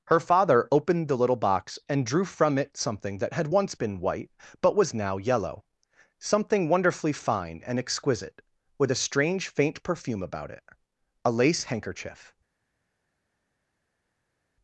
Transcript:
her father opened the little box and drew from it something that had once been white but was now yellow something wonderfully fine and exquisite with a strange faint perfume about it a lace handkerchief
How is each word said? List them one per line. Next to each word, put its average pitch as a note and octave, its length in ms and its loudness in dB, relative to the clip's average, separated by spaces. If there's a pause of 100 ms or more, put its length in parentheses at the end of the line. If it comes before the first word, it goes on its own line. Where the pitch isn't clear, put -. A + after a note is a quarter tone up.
her E3 140 4
father E3+ 520 4
opened D#3+ 380 2
the C#3 80 2
little B2 180 4
box G2+ 420 0 (100)
and C#3+ 200 0
drew D#3+ 180 0
from D3+ 320 0
it C#3 180 -4
something G2+ 440 -6
that - 140 -4
had D#3 160 -4
once G3 280 0
been G2+ 260 -6
white F2+ 320 -4 (300)
but F3 160 4
was G3 160 2
now G2+ 240 -4
yellow G2 480 -4 (540)
something G#3 500 0
wonderfully F3 440 2
fine F2 520 -4
and B2 140 -4
exquisite - 640 -4 (340)
with C3+ 140 0
a B2 120 0
strange E3+ 460 -2
faint D3 340 -2
perfume B2 400 -6
about D2+ 300 -10
it - 140 -20 (580)
a A#2+ 80 4
lace B2+ 400 2
handkerchief - 640 -10 (2250)